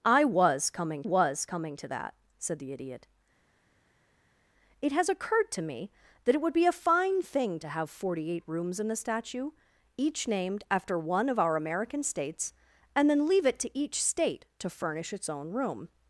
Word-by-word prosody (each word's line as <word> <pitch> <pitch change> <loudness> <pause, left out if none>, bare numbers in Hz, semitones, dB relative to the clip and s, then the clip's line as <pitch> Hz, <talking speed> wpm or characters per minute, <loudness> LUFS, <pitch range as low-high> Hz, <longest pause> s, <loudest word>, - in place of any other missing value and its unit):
"I 275 +6 +8
was 180 - +5
coming 160 -5 -5
was 170 -6 +2
coming 160 -5 -6
to 145 - -11
that," - - -6 0.2
said 170 - -3
the 140 -1 -10
Idiot. 130 -2 -11 1.8
"It 290 0 +1
has 360 +5 +3
occurred 445 +1 +2
to 185 - -2
me 160 +5 -8 0.4
that 245 - +7
it 300 - +1
would 330 0 +1
be 335 +1 +5
a 350 0 +2
fine 365 +2 +5
thing 245 - -2
to 155 -1 -11
have 160 0 -4
forty 170 -4 -4
eight 170 0 -4
rooms 170 +4 -4
in 215 - -1
the 220 - -2
statue, 230 +5 -4 0.4
each 295 0 -1
named 200 -1 -2
after 190 -2 +1
one 180 +10 +1
of 250 - -1
our 165 -3 +4
American 195 - -2
States, 160 - -2 0.4
and 285 +1 +6
then 295 0 +4
leave 380 0 +5
it 250 -1 +4
to 250 +1 -3
each 290 0 0
State 335 -3 +2
to 185 - -5
furnish 165 +1 -5
its 190 -5 -5
own 150 +2 -7
room. 255 -1 -3
200 Hz, 185 wpm, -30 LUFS, -, 1.8 s, I